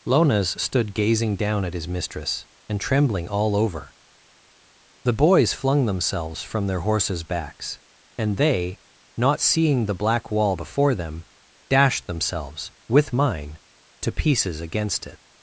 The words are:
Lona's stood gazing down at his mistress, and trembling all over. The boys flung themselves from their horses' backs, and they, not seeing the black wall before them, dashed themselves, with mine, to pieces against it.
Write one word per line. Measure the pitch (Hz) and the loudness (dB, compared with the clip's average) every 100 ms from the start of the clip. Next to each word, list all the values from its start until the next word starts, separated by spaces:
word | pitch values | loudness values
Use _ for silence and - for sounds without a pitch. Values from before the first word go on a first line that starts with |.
Lona's | 117 135 160 107 92 - | 2 4 4 4 0 -4
stood | - 127 110 | -2 0 0
gazing | 101 104 113 113 98 | 0 2 2 0 0
down | 104 104 | 0 0
at | 92 | -2
his | 87 82 | -4 -4
mistress, | 90 - 78 78 - - _ - | -4 -4 -8 -6 -8 -10 _ -6
and | 104 | -6
trembling | - 135 143 95 85 | 0 2 2 0 -2
all | 101 107 | -2 2
over. | 101 110 80 69 _ _ _ _ _ _ _ _ _ _ _ | 2 0 -2 -12 _ _ _ _ _ _ _ _ _ _ _
The | 123 | -2
boys | 110 156 185 117 | 4 6 6 4
flung | - 135 147 | 0 0 2
themselves | 120 92 - 90 80 80 | 2 0 -2 -4 -6 -8
from | - 107 101 | -6 -2 0
their | 92 | 0
horses' | 92 107 - 87 | 0 0 0 -4
backs, | 82 87 76 - - - _ _ _ - | -4 -6 -6 -12 -14 -14 _ _ _ -4
and | 107 101 | -2 2
they, | 151 101 92 90 _ _ _ - | 2 2 -2 -6 _ _ _ 0
not | 127 147 | 0 2
seeing | - 165 160 135 | 0 2 2 2
the | 107 | 0
black | 92 104 117 - | 0 0 0 0
wall | 107 107 | 0 0
before | 87 85 - 143 | 0 -4 0 0
them, | 104 80 82 - _ _ _ _ | 0 -4 -8 -12 _ _ _ _
dashed | 135 139 - - | 4 4 0 -6
themselves, | 85 - 85 73 78 - _ - | -6 -4 -4 -8 -12 -14 _ 2
with | 127 147 | 4 4
mine, | 123 143 82 73 76 _ _ _ _ | 0 0 0 -8 -12 _ _ _ _
to | - | -4
pieces | - 156 131 95 78 | 0 2 2 0 -4
against | 82 104 107 - - | -6 -4 -2 -4 -8
it. | - _ _ | -18 _ _